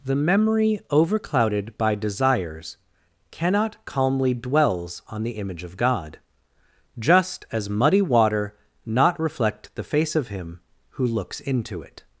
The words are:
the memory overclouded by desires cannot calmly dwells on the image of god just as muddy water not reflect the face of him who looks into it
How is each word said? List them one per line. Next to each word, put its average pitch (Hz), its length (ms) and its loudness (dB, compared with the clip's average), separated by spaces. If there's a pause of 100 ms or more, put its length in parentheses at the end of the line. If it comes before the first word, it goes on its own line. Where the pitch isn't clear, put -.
the 135 120 -2
memory 214 640 2 (100)
overclouded 131 880 2
by 107 180 2
desires 101 800 -2 (520)
cannot 202 560 -2
calmly 131 480 0
dwells 120 760 0
on 107 140 -6
the 117 80 -2
image 98 320 -6
of 90 140 -12
god 95 420 -2 (760)
just 165 540 0
as 104 180 -4
muddy 135 320 2
water 107 540 2 (300)
not 135 340 2
reflect 127 560 -2
the 101 80 -6
face 156 320 -2
of 139 140 0
him 87 300 -8 (320)
who 131 140 -2
looks 113 340 -4
into 113 420 -4
it - 220 -18 (160)